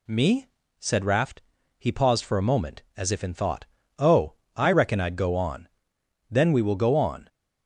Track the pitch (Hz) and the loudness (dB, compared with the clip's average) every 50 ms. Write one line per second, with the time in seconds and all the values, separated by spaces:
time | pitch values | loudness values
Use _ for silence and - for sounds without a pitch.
0 | _ - 110 113 131 180 240 269 - _ _ _ _ _ _ _ - - 120 101 | _ -4 0 2 2 2 2 0 -4 _ _ _ _ _ _ _ -6 -2 -2 -2
1 | 98 101 98 107 127 - - - _ _ _ _ _ _ _ _ _ 123 - - | 0 0 0 0 0 -4 -8 -20 _ _ _ _ _ _ _ _ _ -4 -2 2
2 | 135 127 120 110 - - 107 98 95 113 - 127 82 69 - - _ _ _ - | 2 2 2 0 -2 -2 -2 -2 0 0 0 -2 -2 -6 -10 -16 _ _ _ -8
3 | 98 92 104 - - 92 87 - 101 90 76 - - _ _ _ _ _ _ - | -4 -4 -4 -4 -4 -8 -6 -4 -4 -4 -4 -6 -10 _ _ _ _ _ _ 0
4 | 135 160 170 120 78 76 _ _ _ _ _ - 127 165 190 165 120 - 113 98 | 4 4 4 4 2 -2 _ _ _ _ _ -2 0 2 4 2 2 2 0 -2
5 | 90 87 90 87 95 90 87 90 92 82 67 - 85 _ _ _ _ _ _ _ | -2 -2 -2 -2 -2 -2 0 -2 -2 -4 -6 -10 -16 _ _ _ _ _ _ _
6 | _ _ _ _ _ _ 107 123 156 170 156 123 107 104 101 92 113 117 139 156 | _ _ _ _ _ _ 0 2 2 4 2 2 2 0 0 0 0 0 2 0
7 | 127 85 67 62 - _ _ _ _ _ _ _ _ | -2 -2 -6 -10 -18 _ _ _ _ _ _ _ _